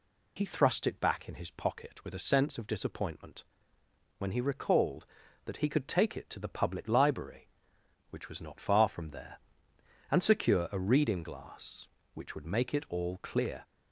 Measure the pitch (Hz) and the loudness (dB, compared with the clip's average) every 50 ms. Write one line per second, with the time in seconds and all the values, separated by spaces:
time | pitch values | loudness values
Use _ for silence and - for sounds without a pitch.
0 | _ _ _ _ _ _ _ - 202 - - - 147 127 - - - 131 - _ | _ _ _ _ _ _ _ -6 -4 -4 2 4 4 4 4 2 -2 -2 0 _
1 | - 87 - - - - 80 76 85 - _ - - 92 - - - - - - | 0 0 0 0 -6 -10 -10 -8 -10 -12 _ -2 -2 -2 -2 -2 -16 -14 -16 -12
2 | _ 90 - 92 - - 143 135 139 151 - - 107 - 110 98 - 117 - - | _ -8 -8 -6 0 4 4 4 4 2 -2 -8 -4 -4 -4 -2 -2 -4 -2 -2
3 | 104 85 78 - - 78 - - - _ _ _ _ _ _ _ _ _ _ _ | -4 -4 -4 -8 -14 -16 -16 -20 -20 _ _ _ _ _ _ _ _ _ _ _
4 | _ _ _ _ 101 95 98 123 123 139 135 139 - - 190 147 95 76 67 71 | _ _ _ _ -4 -2 -2 0 -2 -2 -4 -4 0 4 4 4 4 2 -2 -10
5 | - _ - - - - _ _ _ - - - - 147 - 151 135 - - 175 | -14 _ -20 -20 -20 -20 _ _ _ -8 -2 -2 -2 0 0 0 -2 2 2 2
6 | 214 220 - - - _ - - 87 - - - - 87 90 90 - 107 110 123 | 2 2 0 -8 -10 _ -10 -8 -8 -8 -2 0 0 0 0 -4 -2 2 4 4
7 | 139 147 131 90 69 67 69 - - _ _ _ _ _ _ _ _ _ _ _ | 4 4 2 -2 -6 -8 -12 -18 -20 _ _ _ _ _ _ _ _ _ _ _
8 | _ _ - 80 - - 82 - 82 76 76 - - - 101 107 110 98 - - | _ _ -12 -12 -10 -10 -10 -8 -8 -10 -10 -8 0 4 6 6 6 4 2 -6
9 | 82 76 67 67 - - - - _ _ _ _ _ _ _ _ _ _ _ _ | -8 -8 -8 -10 -12 -12 -16 -18 _ _ _ _ _ _ _ _ _ _ _ _
10 | _ _ 135 180 - - 214 208 - - 104 90 85 - - 95 92 98 120 147 | _ _ 0 2 4 4 4 4 6 4 4 4 2 0 -2 -2 2 4 4 4
11 | 147 117 98 87 82 - 71 67 69 - - - - - - - - _ _ _ | 4 2 0 -2 -2 -6 -8 -10 -12 -14 -14 -12 -12 -12 -10 -12 -14 _ _ _
12 | _ _ _ 78 78 - - - 76 82 95 117 127 - - 147 - _ 87 87 | _ _ _ -12 -10 -8 -10 -8 -4 -2 0 0 0 0 -2 -4 -4 _ -4 -2
13 | 87 87 92 - - - - - - 95 69 65 - _ _ _ _ _ | -2 -2 -4 -6 -10 -2 -2 0 0 0 -4 -8 -14 _ _ _ _ _